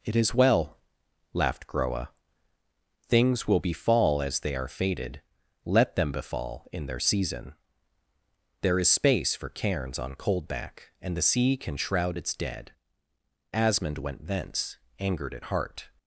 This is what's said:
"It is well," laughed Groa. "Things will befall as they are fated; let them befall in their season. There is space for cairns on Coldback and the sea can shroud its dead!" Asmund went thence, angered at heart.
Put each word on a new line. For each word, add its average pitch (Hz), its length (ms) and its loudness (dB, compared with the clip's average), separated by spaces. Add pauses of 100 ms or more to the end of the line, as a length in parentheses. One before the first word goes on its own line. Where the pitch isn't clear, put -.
"It - 120 -4
is 117 180 4
well," 123 460 4 (540)
laughed 71 340 0
Groa. 62 440 -2 (960)
"Things 120 400 4
will 98 120 6
befall 85 640 2
as 69 180 -2
they 71 160 -2
are 65 120 -4
fated; 65 540 -4 (440)
let 107 300 4
them 78 160 2
befall 62 600 -6
in 78 160 -6
their 62 120 -6
season. 76 540 -2 (1080)
There 92 180 4
is 90 100 4
space 117 460 2
for 69 140 -10
cairns 69 500 -4
on 65 160 -6
Coldback 82 760 -4 (100)
and 87 140 -4
the 82 60 -2
sea 127 360 2
can 73 200 -6
shroud 90 400 -2
its - 160 -8
dead!" 60 380 -8 (840)
Asmund 95 440 0
went 71 300 -8
thence, - 500 -6 (220)
angered 78 340 -2
at 60 120 -14
heart. - 440 -4 (180)